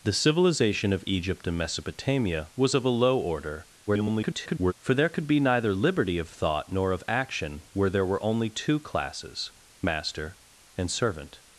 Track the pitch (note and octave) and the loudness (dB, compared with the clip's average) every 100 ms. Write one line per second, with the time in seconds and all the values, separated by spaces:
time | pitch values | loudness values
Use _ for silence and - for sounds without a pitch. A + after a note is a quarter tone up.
0 | G#2+ G2 D3+ D#3+ F3+ D3+ A2+ G2 G2+ F#2+ | 0 2 2 4 4 4 2 2 0 0
1 | F#2 F#2+ F2+ E2+ - E2+ D#2+ - D#2+ - | 0 -2 -2 -4 -4 -2 -4 -4 -8 -6
2 | - C3+ G#2 D#2+ D#2 - C3 C3+ B2+ A#2+ | -2 0 0 -2 -6 0 2 2 0 2
3 | B2 C3 F2 D#2 D#2 D2+ - - - G#2 | 2 2 -2 -4 -6 -10 -14 -10 -2 0
4 | G#2 A2 G#2+ - - E3+ F#2 - - C3 | 2 0 -2 -6 -6 0 0 0 2 4
5 | E3 F3 D3+ D3 C3+ B2 A2+ F#2+ D3 F#3 | 4 0 0 2 4 4 2 2 2 2
6 | F#2+ E2+ E2 - E2+ D2+ - F#2+ F#2+ F2+ | 0 0 -2 -2 0 0 -2 0 0 0
7 | - A#2 C3 - D#2 D2+ - G2+ G2 G2 | 0 -2 -2 -6 -8 -8 -8 0 2 2
8 | F#2 G2 G#2+ A2+ A2+ - - D3+ D3 E2+ | 2 0 0 0 -2 -4 -2 -2 0 -4
9 | C#2 - - - - - - - F#2 D#2 | -4 -8 -12 -10 -12 -14 -20 -6 -2 -2
10 | - - D#2 - - - - - F2 - | -4 -8 -10 -12 -20 -20 -12 -6 -4 -2
11 | A#2 D#2+ D2 - - | -2 -2 -14 -18 -20